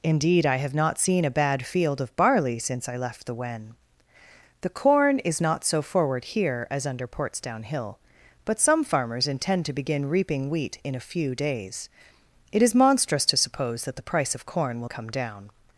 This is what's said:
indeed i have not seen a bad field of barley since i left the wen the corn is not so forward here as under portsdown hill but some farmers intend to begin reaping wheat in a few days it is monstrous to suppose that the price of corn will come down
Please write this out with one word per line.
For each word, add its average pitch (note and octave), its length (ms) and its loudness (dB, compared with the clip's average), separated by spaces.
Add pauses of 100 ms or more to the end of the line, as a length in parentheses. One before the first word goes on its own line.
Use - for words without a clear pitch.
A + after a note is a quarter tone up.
indeed D#3+ 420 4
i C3+ 120 2
have C3+ 160 -4
not D3+ 260 0
seen F3+ 260 2
a C#3 60 0
bad C#3 340 0
field D3 360 0
of B2+ 140 -6
barley E3+ 420 4
since B2 320 -4
i B2 80 -6
left B2 280 -6
the B2 100 -6
wen A#2 400 -10 (880)
the C#4 80 -4
corn C#4+ 500 4
is E3 220 -2
not D#3+ 220 0
so D#3 180 0
forward C#3 440 0
here C3 460 -2
as C#3 160 -4
under B2+ 200 -6
portsdown A#2 580 -6
hill A#2 340 -6 (440)
but A3 160 -2
some D#4 240 4
farmers B2+ 440 0
intend D#3+ 400 -2
to C#3+ 60 -6
begin C#3+ 360 -2
reaping D3 400 0
wheat D3+ 340 -4
in C3+ 120 -4
a B2 120 -10
few C#3+ 280 -2
days A#2+ 520 -6 (640)
it G#3+ 120 6
is A#3+ 100 6
monstrous B3+ 540 4
to - 100 2
suppose A#2 460 -2
that C3+ 120 -8
the - 60 -10
price D3+ 320 -2
of - 140 -8
corn B2 340 -2
will A#2+ 80 -8
come A2+ 220 -10
down G#2+ 400 -8 (260)